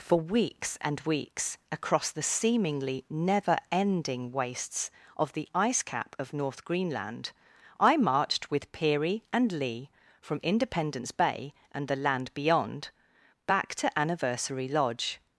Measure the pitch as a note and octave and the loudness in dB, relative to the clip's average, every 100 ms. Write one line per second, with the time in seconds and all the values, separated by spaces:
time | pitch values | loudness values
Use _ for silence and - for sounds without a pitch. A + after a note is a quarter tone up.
0 | - E3+ D#3+ A#3 F3+ - - - - D3 | 2 2 4 2 2 -2 -8 -4 -4 -2
1 | D#3+ D3+ - - - - _ - - D#3+ | 0 -2 -2 -6 -6 -8 _ -8 0 0
2 | - - - - A3+ A#3+ F3+ C#3+ C3+ C3 | 0 -4 -4 0 2 4 2 0 -2 -4
3 | _ D#3 F3 G3+ - E3 _ F3+ G3+ F#3 | _ -2 2 2 4 0 _ 0 2 2
4 | D3+ B2 B2 C3+ B2 B2+ - - - - | 0 -4 -4 -4 -4 -4 -8 -8 -8 -12
5 | - - D#3 - - F3 A3 B3+ - A#2+ | -16 -4 -2 -2 -4 0 0 0 -2 -6
6 | - - C3 D3 C#3 - - F3 F3+ A#2+ | -8 -8 -6 -2 -4 -4 -4 -2 0 -2
7 | G2+ B2 B2+ - _ - - - G#3+ D#4 | -6 -8 -12 -14 _ -20 -20 4 6 6
8 | F3 C3+ - - - C#3+ - - D#3 D3 | 4 4 2 -2 -2 -4 -4 0 2 2
9 | D#3+ G#3+ _ A3+ B3 E3 C3 A2+ C#3 _ | 0 -2 _ 2 2 0 -4 -4 -12 _
10 | _ _ - D3+ D#3+ A3 B3+ F3+ D3+ C3+ | _ _ -6 -2 0 2 2 0 -2 -4
11 | - - D#3+ - C#3 _ _ C#3 C#3+ C3+ | -8 0 0 0 -10 _ _ -8 -2 0
12 | C#3+ C3 B2+ - D3 E3 A2 C3+ - _ | 2 0 -2 -2 2 2 2 -8 -12 _
13 | _ _ _ _ - F#3+ - - D4 - | _ _ _ _ 0 0 0 -2 -2 2
14 | D3+ F3 B2+ B2 - C3 C3 D3+ C3 A#2 | 0 0 -2 -2 -4 -4 0 2 2 0
15 | - - _ | -6 -8 _